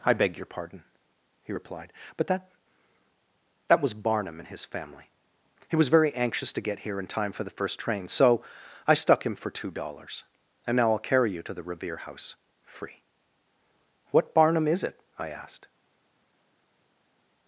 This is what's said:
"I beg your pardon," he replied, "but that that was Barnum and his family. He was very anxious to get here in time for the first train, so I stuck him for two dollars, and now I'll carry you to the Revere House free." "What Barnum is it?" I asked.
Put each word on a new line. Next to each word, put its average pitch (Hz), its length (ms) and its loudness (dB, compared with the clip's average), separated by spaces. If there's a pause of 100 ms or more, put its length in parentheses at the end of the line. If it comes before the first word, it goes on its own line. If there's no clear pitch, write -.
"I 123 80 6
beg 101 220 2
your 92 120 -10
pardon," 85 360 -12 (600)
he 107 100 -8
replied, 82 420 -8 (240)
"but 156 120 -2
that 185 240 -2 (1120)
that 170 140 6
was 123 140 0
Barnum 104 440 -2
and 82 100 -16
his 92 160 -12
family. 76 460 -12 (580)
He 160 80 0
was 151 120 4
very 156 260 6
anxious 123 380 -2
to 117 80 -4
get 101 200 -4
here 101 200 -4
in 92 60 -6
time 104 260 -4
for 107 120 -6
the 95 60 -8
first - 280 -4
train, 98 300 -4
so 123 340 4 (440)
I 151 80 6
stuck - 320 4
him 110 80 -2
for - 160 -8
two - 200 -8
dollars, 78 540 -10 (420)
and 120 100 2
now 113 160 4
I'll 107 60 0
carry 127 340 2
you 85 100 -6
to 95 120 -8
the 82 100 -10
Revere 85 320 -6
House - 400 -12 (280)
free." - 380 -16 (1080)
"What - 220 4
Barnum 160 360 6
is 180 160 2
it?" - 180 -8 (160)
I 80 120 -6
asked. 73 360 -14 (1800)